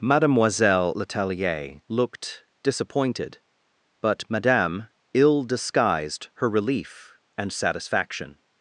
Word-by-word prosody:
Mademoiselle 110 Hz, -, +4 dB
Letellier 95 Hz, -9 st, -4 dB
looked 120 Hz, +2 st, -4 dB, 0.2 s
disappointed, 135 Hz, -1 st, -2 dB, 0.6 s
but -, -, 0 dB
madame 110 Hz, -4 st, +2 dB, 0.3 s
ill 145 Hz, +2 st, +6 dB
disguised 80 Hz, -11 st, -1 dB
her 120 Hz, -2 st, -1 dB
relief 110 Hz, +6 st, -3 dB, 0.2 s
and -, -, -5 dB
satisfaction. -, -, -3 dB
110 Hz, 85 wpm, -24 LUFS, 95-130 Hz, 0.6 s, ill